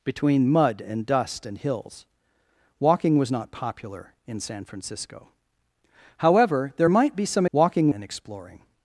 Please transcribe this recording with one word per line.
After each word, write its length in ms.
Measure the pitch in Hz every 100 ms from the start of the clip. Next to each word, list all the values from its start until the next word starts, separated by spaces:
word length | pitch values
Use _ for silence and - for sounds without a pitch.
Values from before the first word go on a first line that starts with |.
Between 460 | - - 147 139 127
mud 320 | 160 143 104
and 240 | 110 110
dust 400 | 110 135 113 -
and 120 | 113 101
hills, 480 | 143 113 - - _ _ _ _ _ _ _ _
walking 380 | 143 175 170 147
was 140 | 127
not 200 | 127 113
popular 640 | - 120 - 110 98 - _ -
in 120 | 110
San 260 | - 104
Francisco. 640 | 98 98 - 104 - - - _ _ _ _ _ _ _ - _
However, 560 | 165 190 240 139 135 -
there 120 | 165
might 280 | 202 277
be 100 | 190
some 200 | 208 208 180
walking 380 | 143 170 - 151
in 100 | 107
exploring. 560 | 101 - - 101 87 85 _ _